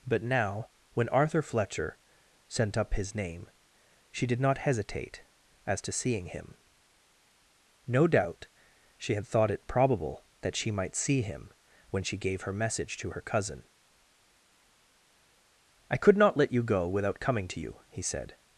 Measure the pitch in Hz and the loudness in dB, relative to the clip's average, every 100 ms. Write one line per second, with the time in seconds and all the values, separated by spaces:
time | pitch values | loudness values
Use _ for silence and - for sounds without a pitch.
0 | 120 113 113 127 101 101 - _ _ - | 0 -2 0 0 0 -4 -10 _ _ -2
1 | 120 127 156 165 - 117 98 - 78 - | 2 2 4 0 0 -2 -2 -4 -6 -8
2 | _ _ _ _ _ - 107 110 104 - | _ _ _ _ _ -2 0 0 0 0
3 | 98 107 92 85 87 _ _ _ _ _ | -2 -4 -6 -8 -16 _ _ _ _ _
4 | _ - 123 120 135 135 147 120 - 69 | _ -4 0 2 2 2 0 0 -2 -6
5 | - - - _ _ _ - 98 - - | -8 -14 -20 _ _ _ -4 -4 -2 -4
6 | 127 110 87 80 80 - _ _ _ _ | -2 -2 -6 -12 -14 -20 _ _ _ _
7 | _ _ _ _ _ _ _ _ - 123 | _ _ _ _ _ _ _ _ 0 4
8 | 170 135 104 - - _ _ _ _ _ | 6 4 2 -8 -18 _ _ _ _ _
9 | - 104 - 117 107 98 - 123 135 107 | -2 -2 2 2 2 0 -2 2 4 2
10 | 76 71 _ _ - - 113 104 92 - | -2 -8 _ _ -4 -2 -2 -2 -4 -4
11 | - 139 104 69 - _ _ - - 98 | 0 0 0 -8 -14 _ _ -20 -6 -4
12 | 92 98 95 95 - 98 113 - 80 - | -4 -4 -4 -4 -4 -2 -2 -2 -6 -6
13 | 90 - - 110 101 67 - _ _ _ | -8 -8 -2 -2 -2 -8 -16 _ _ _
14 | _ _ _ _ _ _ _ _ _ _ | _ _ _ _ _ _ _ _ _ _
15 | _ _ _ _ _ _ _ _ _ - | _ _ _ _ _ _ _ _ _ 4
16 | 202 202 208 143 143 123 113 98 87 98 | 6 8 6 6 2 2 2 2 2 0
17 | 101 - - 110 92 - - - _ - | 0 -2 -2 -2 -2 -8 -10 -12 _ -8
18 | - 71 58 - _ | -6 -6 -10 -16 _